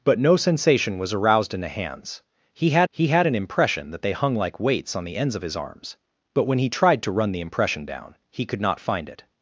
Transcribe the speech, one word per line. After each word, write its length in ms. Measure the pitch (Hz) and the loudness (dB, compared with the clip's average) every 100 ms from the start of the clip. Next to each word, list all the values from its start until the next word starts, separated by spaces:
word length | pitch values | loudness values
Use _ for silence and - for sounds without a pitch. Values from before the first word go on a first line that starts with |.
But 160 | - 113 | 4 4
no 160 | 143 | 4
sensation 600 | 175 180 160 165 131 - 95 | 4 4 2 4 4 2 -4
was 160 | 92 | -4
aroused 400 | 101 110 110 104 | 0 4 4 2
in 80 | 95 | -6
the 60 | 85 | -6
hands. 560 | 107 85 67 - - _ _ _ | -6 -8 -10 -16 -18 _ _ _
He 180 | _ 160 | _ 2
had 180 | 151 175 | 2 2
he 180 | - 160 | 0 2
had 180 | 165 170 | 2 2
an 80 | |
impression 560 | 113 95 - 139 - 73 | 0 -2 0 0 0 -8
that 120 | 82 | -6
they 100 | 98 | -4
hung 240 | 92 139 117 | -2 0 0
like 240 | 90 - | -2 -2
weights 340 | 117 110 - | -2 -2 -4
on 100 | 95 | -8
the 120 | 87 85 | -6 -4
ends 200 | 139 104 | -4 -4
of 60 | |
his 140 | 87 85 | -6 -6
arms, 400 | 69 - - - _ _ _ | -10 -14 -18 -20 _ _ _
but 100 | 139 | -2
when 140 | 127 131 | 2 0
he 120 | 131 | 0
tried 320 | - 180 135 | 2 2 4
to 100 | 104 | 0
run 200 | 98 107 | 0 0
the 80 | 90 | -2
impression 440 | 82 - 101 78 | -4 -2 -2 -2
down, 300 | 71 67 - _ _ | -8 -10 -12 _ _
he 160 | - 117 | -8 -6
could 140 | 104 | -2
not 200 | 101 - | -2 -2
find 280 | - 95 73 | -4 -4 -6
it. 160 | - _ _ | -16 _ _